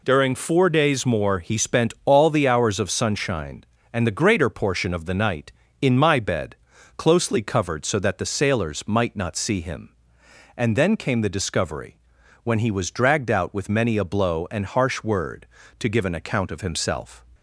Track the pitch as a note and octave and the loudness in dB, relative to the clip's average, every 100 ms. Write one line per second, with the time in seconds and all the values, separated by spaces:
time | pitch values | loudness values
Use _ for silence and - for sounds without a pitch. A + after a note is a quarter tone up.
0 | - C3+ C3+ B2+ - E3 F#3 D#3+ D3 C3+ | 4 4 4 -2 0 2 4 4 2 2
1 | C3 A2 G2+ F#2+ - A2 - B2+ A#2 - | 0 2 2 0 -2 -4 0 0 0 -2
2 | - C#3 D#3+ D3+ C3+ A#2+ A#2 F#2+ G2 - | 4 6 6 4 2 4 2 0 -2 0
3 | A#2 G#2 - E2+ C#2+ C2 _ _ _ A#2 | -2 -2 -4 -6 -8 -14 _ _ _ -2
4 | A2+ G2 F3 A3+ A#2+ - G#2+ F2 F#2 F2 | -2 2 2 4 2 0 -2 -2 -2 -4
5 | D#2+ F#2 A2 D#2 - _ _ _ C3+ B2+ | -2 0 0 -2 -10 _ _ _ 2 4
6 | D#3 C#3+ G2 E2 A#1+ - _ - - - | 4 2 0 -4 -6 -14 _ -20 -20 -2
7 | D#3 F3 - B2 G#2+ B2+ F#2 D#2 - G#2 | 4 4 2 -4 0 -2 -2 -6 -4 -2
8 | G2 - F#2+ - C#3 B2+ D#2+ D2 - A2 | -2 -2 -6 0 0 2 -2 -6 -2 -2
9 | A#2 G#2 F2 - - G2 E2+ C2+ G#1+ _ | -2 -4 -6 -6 -4 -4 -4 -10 -14 _
10 | _ _ _ - - - A#2+ G#2+ F3 A3 | _ _ _ -20 -20 -4 0 2 2 0
11 | - A#2+ G#2 F#2 - A#2+ E2+ D2+ A#1+ _ | 0 0 0 -2 -2 -2 -2 -6 -12 _
12 | _ _ _ _ A#2+ A2+ A#2 G2 F#2 - | _ _ _ _ -4 0 0 -2 -4 0
13 | B2 D#3 A#2 G#2 F2 G2+ F#2 G#2+ A#2 G#2+ | 2 2 0 0 0 -6 -2 0 2 0
14 | F#2 G2+ F#2 E2 F2 A2 G2 C3 B2+ - | -2 0 0 -2 -4 -6 -2 0 0 -2
15 | A2 G2+ C#2+ G#1 - - - _ A#2+ A2 | -4 -2 -4 -10 -20 -20 -20 _ -2 0
16 | F#2 E2 - A2+ F2+ D#2 F#2+ D#2 - C#2+ | -2 -6 -4 -4 -4 -6 -6 -4 -4 -4
17 | A#1 - - - | -8 -20 -20 -20